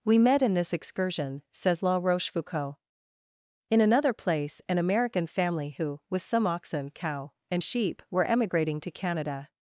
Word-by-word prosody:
'We 220 0 +6
met 255 +5 +6
in 230 -8 +4
this 175 0 0
excursion,' 160 -5 -3
says 175 +2 0
La 185 0 +3
Rochefoucauld 170 -5 -1 1.0
in 225 - +6
another 245 +6 +5
place, 155 -9 -2
'an 180 - +1
American 190 +1 +1
family 165 -3 -1
who, 150 -2 -4
with 185 0 -1
some 230 +3 +1
oxen, 170 -5 -3
cow, 145 -2 -6 0.2
and 180 -1 0
sheep, 215 -2 0
were 185 -1 +3
emigrating 170 -10 +1
to 180 - -5
Canada. 155 -5 -4
175 Hz, 155 wpm, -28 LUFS, 155-195 Hz, 1.0 s, We